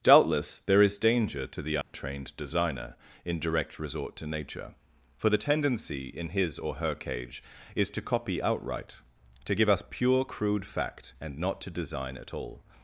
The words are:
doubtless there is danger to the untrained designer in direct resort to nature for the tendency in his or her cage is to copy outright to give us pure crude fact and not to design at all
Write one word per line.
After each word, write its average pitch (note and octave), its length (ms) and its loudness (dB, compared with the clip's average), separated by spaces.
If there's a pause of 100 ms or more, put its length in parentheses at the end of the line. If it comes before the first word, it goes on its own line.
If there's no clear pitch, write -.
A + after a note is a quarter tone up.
doubtless E2 580 6
there G2 200 6
is G2+ 160 6
danger G#2+ 480 2
to - 160 -8
the D2+ 140 -2
untrained C#2 600 -6
designer C#2+ 600 -2 (280)
in F2 160 -2
direct D#2+ 380 0
resort D2 380 -4
to - 100 -8
nature D2+ 480 -6 (420)
for - 140 0
the G#2 80 4
tendency A#2+ 720 0
in E2 220 -6
his F2 280 0
or D2 180 -4
her D#2 200 -2
cage B1 480 -8 (320)
is G2+ 160 2
to G#2+ 100 -4
copy G#2 400 -2
outright B1+ 560 -4 (480)
to G#2 80 -2
give G2 160 4
us G2 180 4
pure B2+ 380 2
crude G#2 400 -2
fact - 540 -6
and D2 180 -8
not F2+ 240 -2
to - 80 -8
design C#2+ 460 -4
at - 180 -10
all A#1+ 280 -8 (220)